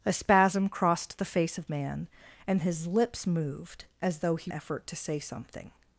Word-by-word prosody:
A 190 - +2
spasm 195 0 +6
crossed 170 -4 +1
the 195 - -2
face 170 -1 0
of 175 - -8
man, 145 +3 -5 0.4
and 190 -2 +2
his 170 -2 -1
lips 225 +3 +1
moved 165 -2 -3 0.2
as 180 -3 -1
though 170 -1 +1
he 180 +3 -8
effort 150 -2 -7
to 170 - -8
say 155 -2 -4
something. - - -12
175 Hz, 180 wpm, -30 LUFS, 160-190 Hz, 0.4 s, spasm